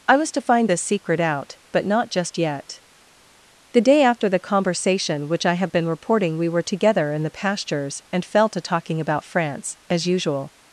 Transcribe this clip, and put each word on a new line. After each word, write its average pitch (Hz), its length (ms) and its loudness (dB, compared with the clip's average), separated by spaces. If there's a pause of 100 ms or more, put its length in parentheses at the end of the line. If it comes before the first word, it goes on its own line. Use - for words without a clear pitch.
I 262 100 6
was 311 160 0
to 277 80 -2
find 233 280 2
this 180 140 0
secret 175 400 -2
out, 151 380 -4 (140)
but - 120 0
not 220 240 0
just - 300 -4
yet. 151 420 -4 (920)
The 240 80 6
day 277 220 6
after - 260 2
the 185 100 2
conversation 185 880 -2
which 165 160 -2
I 175 80 2
have 175 180 -2
been 165 160 0
reporting 165 520 0
we 170 100 0
were 170 140 0
together 190 500 0
in 151 100 -2
the 156 80 -2
pastures 156 680 -6 (100)
and 180 140 -2
fell 214 240 2
to 180 120 -6
talking 165 380 -4
about 151 260 -2
France, - 520 -4 (140)
as 170 160 0
usual. 151 480 -4 (180)